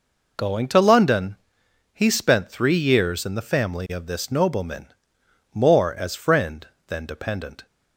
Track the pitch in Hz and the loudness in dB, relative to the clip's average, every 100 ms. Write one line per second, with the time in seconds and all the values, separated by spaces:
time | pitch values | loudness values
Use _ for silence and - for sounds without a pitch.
0 | _ _ _ - 101 101 127 190 202 233 | _ _ _ -8 -4 -4 2 4 6 6
1 | 170 107 92 104 _ _ _ _ _ _ | 6 2 -2 -10 _ _ _ _ _ _
2 | 220 - - 117 90 - 127 180 143 123 | 0 0 2 2 0 -2 0 2 2 2
3 | 90 87 101 104 - 151 104 87 92 90 | 2 -4 -6 -8 -4 -4 -2 -6 -8 -8
4 | 85 87 - 135 185 113 85 69 - _ | -8 -10 -4 0 0 -2 -6 -10 -14 _
5 | _ _ _ _ _ 107 135 160 90 69 | _ _ _ _ _ 0 4 4 2 -4
6 | 90 - - 160 85 78 - _ _ 82 | -8 -6 0 0 0 -10 -20 _ _ -10
7 | 78 76 - 101 76 - - _ _ | -8 -10 -8 -8 -10 -16 -20 _ _